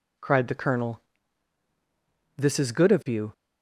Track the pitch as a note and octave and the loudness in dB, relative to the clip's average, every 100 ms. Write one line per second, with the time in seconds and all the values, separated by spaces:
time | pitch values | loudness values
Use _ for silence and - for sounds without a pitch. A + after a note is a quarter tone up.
0 | _ _ - C#3 B2 - C#3+ B2 A#2+ A2+ | _ _ 0 0 2 -4 -2 -2 -4 -8
1 | _ _ _ _ _ _ _ _ _ _ | _ _ _ _ _ _ _ _ _ _
2 | _ _ _ - C#3 - C3 A2+ F3 F#3 | _ _ _ -2 -2 0 -4 2 4 4
3 | - A2+ G#2+ _ _ _ | 0 -6 -6 _ _ _